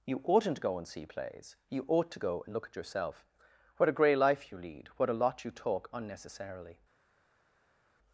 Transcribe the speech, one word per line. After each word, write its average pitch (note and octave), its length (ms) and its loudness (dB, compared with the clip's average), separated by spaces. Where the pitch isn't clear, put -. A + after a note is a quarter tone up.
You C3 180 -2
oughtn't F#3+ 380 4
go F#2+ 160 0
and E2+ 100 -8
see D#2 180 -10
plays, - 520 -10
you C3 200 -6
ought E3 240 2
to - 80 -12
go F2 260 -2
and G#2+ 80 -12
look A2 140 -4
at - 80 -18
yourself. F2 500 -6
What D#3+ 120 6
a - 20 0
grey D3 240 6
life C#3 360 4
you G2 60 -12
lead, E2 400 -12
what B2 120 2
a A#2 40 2
lot B2 300 0
you A#2+ 60 -6
talk G2+ 420 -4
unnecessarily. G2 880 -10